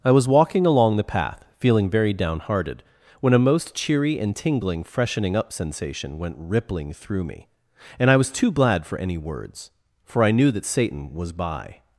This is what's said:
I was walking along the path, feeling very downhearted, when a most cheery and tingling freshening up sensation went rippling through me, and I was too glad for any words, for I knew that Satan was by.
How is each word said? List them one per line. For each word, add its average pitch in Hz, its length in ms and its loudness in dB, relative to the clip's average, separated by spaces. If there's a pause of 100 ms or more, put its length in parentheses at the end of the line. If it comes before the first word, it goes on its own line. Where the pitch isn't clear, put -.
I 131 80 2
was 131 160 6
walking 156 380 2
along 117 320 4
the 104 60 0
path, - 420 -4 (140)
feeling 110 280 4
very 107 240 0
downhearted, 82 720 -4 (380)
when 127 140 4
a 123 60 6
most 135 360 2
cheery 151 420 -2
and 104 180 -2
tingling 95 480 -2
freshening 104 520 -2
up - 180 -2
sensation 73 640 -8
went 82 220 -8
rippling 82 520 -4
through 95 320 -6
me, - 260 -12 (500)
and 127 100 6
I 131 80 6
was 131 140 2
too 247 200 0
glad 123 360 2
for - 100 -8
any 90 220 -4
words, 69 500 -10 (340)
for 120 200 0
I 107 80 4
knew 127 220 4
that 98 120 -6
Satan 71 500 -4
was 85 200 -8
by. 80 480 -8 (160)